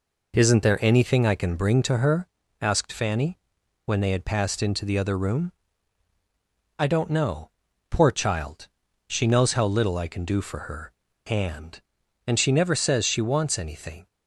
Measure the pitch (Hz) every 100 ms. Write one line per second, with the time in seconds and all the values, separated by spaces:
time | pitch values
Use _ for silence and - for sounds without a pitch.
0 | _ _ _ 117 117 117 107 101 110 123
1 | 117 127 113 98 90 87 98 127 - 123
2 | 139 165 180 _ _ _ 107 101 - -
3 | 110 110 147 - _ _ _ _ - 101
4 | 98 95 - 107 98 - 104 101 101 98
5 | 98 95 95 123 175 _ _ _ _ _
6 | _ _ _ _ _ _ _ - 147 160
7 | 156 151 135 78 76 _ _ _ _ -
8 | 151 - 110 82 76 - - _ _ _
9 | _ - 117 120 127 127 104 104 104 87
10 | 85 - 87 101 - - - 80 80 _
11 | _ _ - 110 92 76 82 - _ _
12 | _ _ - 120 - 135 180 160 - 127
13 | - - 113 147 156 - 80 76 - 82
14 | - _